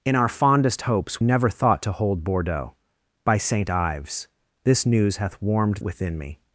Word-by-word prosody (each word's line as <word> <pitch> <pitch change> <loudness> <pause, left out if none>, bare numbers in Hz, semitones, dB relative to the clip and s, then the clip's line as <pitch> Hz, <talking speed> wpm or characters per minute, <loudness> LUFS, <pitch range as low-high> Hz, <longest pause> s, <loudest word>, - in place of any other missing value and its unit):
"In 135 0 +2
our 120 -2 +3
fondest 140 -3 +3
hopes 110 -5 -2
never 125 0 +3
thought - - +2
to 105 - -2
hold 100 -3 -2
Bordeaux. 85 -8 -3 0.5
By 110 -2 +4
Saint 100 -2 -1
Ives! 80 -4 -3 0.3
this 130 -1 +3
news 105 -5 +3
hath 100 0 -6
warmed 105 0 +1
within 90 -2 -5
me. 75 0 -12
100 Hz, 165 wpm, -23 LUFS, 90-120 Hz, 0.5 s, By